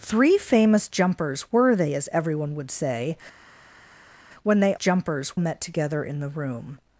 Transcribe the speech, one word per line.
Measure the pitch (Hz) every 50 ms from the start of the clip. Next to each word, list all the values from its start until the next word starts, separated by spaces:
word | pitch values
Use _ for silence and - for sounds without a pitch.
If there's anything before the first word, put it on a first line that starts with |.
| -
Three | - 214 220 262 311 381 403
famous | - - 262 220 220 220 214 208 -
jumpers | - - - 180 185 175 - 165 147 131 160 - _
were | - 233 254 254 240
they, | 185 170 147 143
as | 143 147 -
everyone | - 165 156 165 156 151 151 147 147
would | 147 139 131
say, | - - 156 135 123 117 120 151 165 _ - - - - - - - - - - - - - - - - - - - - - - - - _
when | 208 208 202
they | 196 196 190
jumpers | - - 185 180 185 - - 156 139 139 - - 180
met | 170 160 151 -
together | - 180 160 170 151 147 156 151 139
in | - 143 147
the | 143 143
room. | 143 156 143 135 123 117 - - 139 131 _ _ _